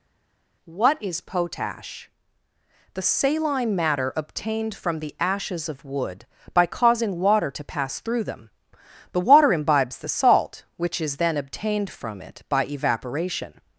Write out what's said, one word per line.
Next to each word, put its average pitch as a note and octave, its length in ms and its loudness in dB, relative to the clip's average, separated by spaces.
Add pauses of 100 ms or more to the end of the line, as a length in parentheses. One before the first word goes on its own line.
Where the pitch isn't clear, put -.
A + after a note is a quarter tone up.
(640)
What A3 360 2
is F#3 200 -6
Potash? B2 880 -6 (800)
The - 80 -6
saline C#4 760 0
matter D3 400 0
obtained A3 600 -4
from D#3+ 260 -4
the D3 180 -8
ashes F#3 520 -4
of C#3+ 160 -10
wood, C3 400 -4 (260)
by - 140 6
causing A3+ 520 2
water F#3+ 320 2
to D3 140 -10
pass - 360 -6
through A3+ 240 -2
them; A2 260 -8 (640)
the F3+ 80 2
water C4 320 8
imbibes C#3+ 460 2
the - 100 -8
salt, F3 560 2 (100)
which E3+ 240 -2
is D3 160 -4
then D#3+ 220 0
obtained G#3 520 -4
from G#2 300 -8
it F2 300 -14
by C3+ 160 2
evaporation. C3 960 -4 (160)